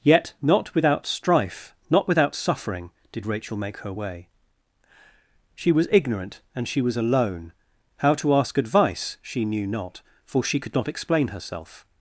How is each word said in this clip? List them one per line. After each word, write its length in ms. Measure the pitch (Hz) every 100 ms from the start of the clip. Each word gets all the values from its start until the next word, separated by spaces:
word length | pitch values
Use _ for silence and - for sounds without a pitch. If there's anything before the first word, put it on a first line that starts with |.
Yet, 300 | 143 160 - _
not 320 | 139 202 -
without 320 | 170 156 143
strife, 680 | - - - 170 95 - - _ _
not 180 | 170 -
without 260 | 170 143
suffering, 560 | - - 143 - 90 87 _ _
did 140 | 113
Rachel 320 | 104 107 - 107
make 200 | 101 -
her 160 | 104
way. 360 | 98 104 87 85 _ _ _ _ _ _ _ _ _ _ _ _
She 180 | - 175
was 160 | 156 170
ignorant, 480 | 208 135 101 92 - _ 123
and 100 | 120
she 140 | 143
was 160 | 123 117
alone; 560 | 117 131 110 87 82 _ _ _ _ _
how 160 | 143 147
to 180 | 147
ask 220 | 139 127 -
advice 640 | 113 180 139 87 - -
she 220 | - 127
knew 220 | 107 107 98
not, 340 | 107 90 - _ _
for 200 | _ 135
she 160 | - 143
could 160 | -
not 120 | 135 117
explain 420 | - - 160 120
herself. 580 | 101 - 85 80 - _ _